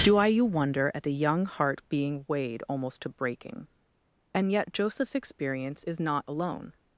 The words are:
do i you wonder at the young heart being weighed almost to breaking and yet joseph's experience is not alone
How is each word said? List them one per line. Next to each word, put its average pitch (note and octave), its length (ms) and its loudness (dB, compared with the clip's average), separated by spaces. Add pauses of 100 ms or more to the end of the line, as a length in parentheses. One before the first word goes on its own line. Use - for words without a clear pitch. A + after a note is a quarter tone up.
do G#3 140 8
i G3+ 100 6
you A3 180 4
wonder C#3+ 500 2
at D3 100 -8
the D3 100 -2
young D3+ 340 2
heart C#3+ 420 0
being C#3+ 400 -2
weighed B2+ 400 -2
almost C3 320 -4
to - 80 -8
breaking B2+ 580 -6 (680)
and F#3+ 200 2
yet G#3 200 0
joseph's G#3+ 440 -2
experience C3+ 680 -6
is E3 160 -4
not D3+ 260 0
alone D#3 460 -6 (260)